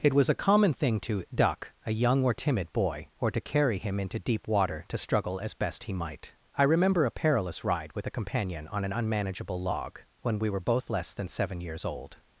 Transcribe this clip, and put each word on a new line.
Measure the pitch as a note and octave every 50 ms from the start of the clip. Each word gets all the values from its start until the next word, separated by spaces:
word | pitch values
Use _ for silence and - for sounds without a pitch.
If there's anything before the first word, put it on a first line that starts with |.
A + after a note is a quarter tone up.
It | - D3 C3+
was | C#3 B2+ -
a | C#3
common | - - F#3+ G3+ G#3+ G#3 F#3 C3+
thing | _ D#3 B2+ A2 G#2
to | - - G#2+ G2 F2+ _ -
"duck" | A2+ A#2+ F2 D#2+ _ - - _ _ _
a | A2+
young | A2 A2 A#2+ A#2+ C3 C#3 B2+
or | B2+ A2+
timid | - - D3+ C3+ G#2 F2 - -
boy | A#2+ G2+ E2+ D2+ D2+ D2+ - _ _
or | B2+ A2
to | - A#2
carry | - - - D3 D3 C3 G#2+
him | F2 - A2 F#2+ G2+
into | G2 F#2 -
deep | A2+ - - A#2 G#2 -
water | - A2 G2+ F#2+ E2+ D#2+ D#2 -
to | _ -
struggle | A2 - - C3+ G#2+ - F#2+ F#2 F#2+
as | G#2+ A2 -
best | _ G#2+ F2 - - -
he | - F#2+
might. | F#2 E2+ D2+ D2+ - - - - _ _ _ _
I | - C#3
remember | C#3 D#3+ E3+ F#3 G3 F#3+ F3+ D3
a | A#2
perilous | - - - D#3 C#3+ A2+ F#2 F2+ E2 - -
ride | G#2+ F2+ E2+ D#2 D#2 -
with | G#2+ -
a | - -
companion | B2+ G#2 - - B2+ G2+ F#2 F2 D#2 D2+ -
on | - G#2 G2
an | G2 F#2+
unmanageable | A#2 A2+ A2 A2 G#2 G2+ F#2+ F#2 - F#2 - F#2+ F2+
log, | F#2 F#2 - D2+ B1+ - _ - - _ _ _
when | - A#2+ A2 G2+
we | A2 G#2+
were | G2 F#2+ F2+ C3
both | A#2 B2+ - -
less | A2+ F#2 F2+ - -
than | - G2
seven | F2+ - - G#2 F2 F#2+ F2
years | F2+ E2+ D#2+ E2 -
old. | F#2+ D2 C2 C2 C#2+ - - _ _ _ _